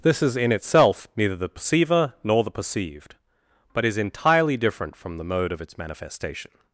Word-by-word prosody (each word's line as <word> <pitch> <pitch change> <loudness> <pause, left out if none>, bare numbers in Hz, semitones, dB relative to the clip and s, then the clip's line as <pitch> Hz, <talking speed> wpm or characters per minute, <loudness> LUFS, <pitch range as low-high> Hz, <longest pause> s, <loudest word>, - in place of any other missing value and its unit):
This 160 0 +3
is 135 -4 +1
in 120 -2 +1
itself 105 -4 +4
neither 105 -3 0
the 90 0 -6
perceiver 160 - +2
nor 110 +2 +3
the 110 - -8
perceived, 80 -12 -7 0.6
but 115 - -1
is 110 -2 0
entirely 155 - +3
different 105 -8 -3
from 85 -3 -12
the 80 - -10
mode 90 0 -2
of 85 - -7
its 80 -3 -15
manifestation. - - -10
110 Hz, 180 wpm, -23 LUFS, 90-135 Hz, 0.6 s, itself